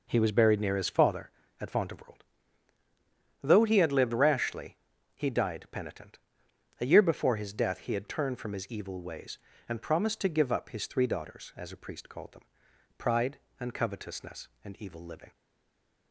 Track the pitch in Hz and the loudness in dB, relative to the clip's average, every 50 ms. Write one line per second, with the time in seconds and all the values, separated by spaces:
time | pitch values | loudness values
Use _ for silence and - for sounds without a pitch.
0 | _ _ - 117 110 110 98 117 113 110 107 101 104 98 98 98 92 - - - | _ _ 2 4 4 4 4 6 6 6 6 4 2 0 0 0 -2 0 2 4
1 | 151 113 92 90 - - _ _ _ _ _ _ 107 95 - 117 98 90 98 - | 4 4 2 -2 -10 -14 _ _ _ _ _ _ -12 -4 -2 -2 -2 -2 -8 -14
2 | - - - _ - _ _ _ _ _ _ _ _ _ _ _ _ _ _ _ | -16 -20 -20 _ -20 _ _ _ _ _ _ _ _ _ _ _ _ _ _ _
3 | _ _ _ _ _ _ _ _ - 135 165 208 226 208 220 202 170 147 139 135 | _ _ _ _ _ _ _ _ 4 6 6 6 8 6 4 4 4 4 4 4
4 | 127 117 117 117 135 151 139 120 - - - 80 71 - - _ _ _ _ _ | 4 4 4 4 4 4 4 2 -2 -4 -6 -8 -10 -10 -14 _ _ _ _ _
5 | _ _ _ _ - 139 120 117 104 90 85 80 - _ - 98 85 78 - - | _ _ _ _ -4 -2 0 0 0 0 -4 -8 -12 _ -10 -10 -10 -10 -12 -14
6 | 92 98 - _ _ _ _ _ _ _ _ _ _ _ _ _ 123 131 156 202 | -20 -20 -20 _ _ _ _ _ _ _ _ _ _ _ _ _ 0 4 6 6
7 | 196 165 156 - - 131 113 104 104 101 101 110 117 98 90 - - - 113 101 | 6 4 -2 2 2 0 2 0 -2 -6 -2 -2 0 0 0 -4 -4 -4 -4 -4
8 | 104 - - - 147 135 127 - - 107 101 98 - - 117 104 95 98 92 92 | -4 -6 -4 -4 -2 -2 -4 -6 -6 -8 -6 -6 -8 -8 -8 -8 -6 -6 -8 -8
9 | 87 87 82 78 82 - - _ _ _ _ - _ - 120 113 - - 156 170 | -8 -8 -10 -10 -10 -14 -16 _ _ _ _ -20 _ -6 -6 -6 0 0 0 0
10 | 202 220 - _ - 185 151 156 143 123 120 87 - - - 107 - - - 131 | 0 -2 -4 _ -4 -2 2 2 2 2 0 -4 -4 -6 -8 -8 -8 -4 0 0
11 | 127 117 107 82 78 - - - - - _ - 90 85 - - - - 85 - | 2 2 0 -4 -4 -8 -14 -16 -18 -16 _ -12 -12 -12 -12 -12 -12 -12 -12 -12
12 | - - - 87 80 - - - _ _ _ _ _ _ _ _ _ _ _ _ | -16 -14 -12 -12 -12 -12 -16 -20 _ _ _ _ _ _ _ _ _ _ _ _
13 | - 127 117 117 120 135 139 - _ _ _ _ 123 123 - - 123 104 98 95 | -2 0 0 0 0 -2 -4 -10 _ _ _ _ -8 -8 -2 -2 -2 -2 -2 -8
14 | - - - - - - - - - _ _ _ _ 101 98 - 107 95 - 82 | -10 -12 -10 -10 -12 -12 -14 -14 -18 _ _ _ _ -14 -12 -10 -12 -12 -10 -12
15 | 85 85 82 80 - - _ _ _ _ _ _ _ _ _ _ _ _ _ _ | -10 -10 -12 -12 -14 -20 _ _ _ _ _ _ _ _ _ _ _ _ _ _
16 | _ _ | _ _